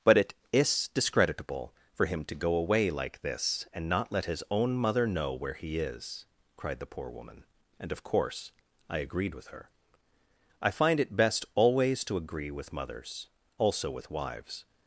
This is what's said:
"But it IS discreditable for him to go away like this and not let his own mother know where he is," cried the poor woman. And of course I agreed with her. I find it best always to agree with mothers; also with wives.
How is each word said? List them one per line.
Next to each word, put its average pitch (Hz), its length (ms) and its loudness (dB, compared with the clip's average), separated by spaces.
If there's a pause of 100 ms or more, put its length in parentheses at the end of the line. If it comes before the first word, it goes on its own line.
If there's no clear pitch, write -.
"But 107 140 10
it 101 160 2 (180)
IS - 440 2
discreditable 76 800 0 (180)
for 98 120 2
him 85 200 -2
to 76 200 -6
go 85 100 4
away 95 340 2
like 67 320 -6
this - 520 -4
and 82 160 -4
not 90 240 0
let 92 180 -2
his 80 200 -4
own 123 260 2
mother 117 300 2
know 76 260 -2
where 69 220 -6
he 80 240 -4
is," 62 480 -6 (280)
cried 69 240 -6
the - 60 -8
poor 65 240 -10
woman. 58 360 -14 (340)
And 82 120 -8
of - 120 -6
course - 480 -2 (380)
I 78 100 -4
agreed 85 340 -2
with 65 140 -14
her. - 240 -16 (920)
I 104 80 2
find 156 300 4
it 104 160 -2
best 110 300 2 (100)
always 127 480 6
to 98 140 -2
agree 78 340 -6
with 71 220 -8
mothers; 60 560 -8 (280)
also 101 320 2
with 64 220 -8
wives. 65 540 -8 (200)